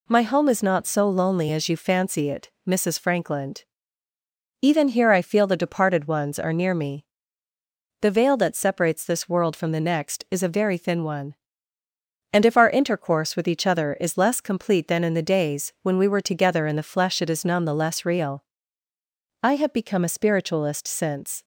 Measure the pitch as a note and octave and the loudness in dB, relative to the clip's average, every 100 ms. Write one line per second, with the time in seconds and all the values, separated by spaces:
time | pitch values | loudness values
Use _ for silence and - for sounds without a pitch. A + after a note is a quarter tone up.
0 | _ A#3 G#3+ C#4 D4 A3+ G3 F#3 - - | _ 2 4 2 2 2 2 0 0 0
1 | G3+ F#3 F#3 F#3 D#3 D#3 - E3 - F#3 | 2 2 0 0 0 -2 -2 -4 0 0
2 | F#3 - C#3+ - - _ - F#3 F3+ D#3+ | 0 -2 -2 -4 -12 _ -2 -2 -2 -2
3 | F#3 F3 - D3 C#3 - _ _ _ _ | -2 -2 -4 -6 -6 -12 _ _ _ _
4 | _ _ _ _ _ _ C4+ D4+ C#4+ A#3 | _ _ _ _ _ _ 2 4 2 4
5 | A#3 F#3+ - G#3 G3 F3 F3 - F#3+ F3 | 4 4 4 2 2 0 -2 0 2 2
6 | D3 D#3 C#3+ D3 D#3+ E3 F#3 F3 C#3+ C#3+ | 0 -2 -2 -4 -4 -2 0 -2 -4 -8
7 | _ _ _ _ _ _ _ _ _ _ | _ _ _ _ _ _ _ _ _ _
8 | G#3+ G3+ C4 C4+ F3 - G3 - E3+ D#3+ | 0 4 2 4 0 0 -2 2 0 0
9 | - E3+ - F3 E3+ D#3+ D#3+ D#3+ D#3+ E3 | -4 -4 -2 0 0 -2 -4 -2 -2 -2
10 | D3 - - F#3 F3+ F#3 G#3+ F3+ - E3+ | -4 -12 -6 -4 -2 0 -2 -2 -2 -2
11 | D#3 D3 C#3+ - _ _ _ _ _ _ | -4 -6 -10 -16 _ _ _ _ _ _
12 | _ _ _ G#3 A3+ A#3+ A3+ B3+ C#4 G3+ | _ _ _ 4 4 6 4 4 0 -4
13 | - D#3+ D#3 - F3 E3 G3 F3 D3 - | 0 -2 0 -4 -4 -2 0 0 -2 -4
14 | E3+ - G3 B3 - F#3 - F#3+ - E3+ | -4 0 0 0 -4 -6 0 0 0 -2
15 | E3+ E3 D#3+ F#3+ D#3 C#3+ - _ F#3 F#3 | 0 -2 0 0 0 -4 -8 _ -2 2
16 | G3+ G3+ - F3 F#3 E3+ D3+ D3+ D3+ F#3+ | 2 0 -2 0 0 2 0 -2 -2 -2
17 | F#3 - E3 D#3+ F3 F3 E3 D3 D#3 - | -2 -2 -2 -2 -2 -2 -2 -2 -2 -2
18 | F3 F3 D3 C#3 _ _ _ _ _ _ | -2 -2 -2 -6 _ _ _ _ _ _
19 | _ _ _ _ A#3 C#4 D4 A#3 - F#3+ | _ _ _ _ 0 2 0 -2 -2 -2
20 | E3+ - G#3+ G3 - D#3+ D3 D3 - - | -2 0 2 2 0 -2 -2 -4 -8 -4
21 | D#3+ C#3+ - - | -4 -4 -8 -12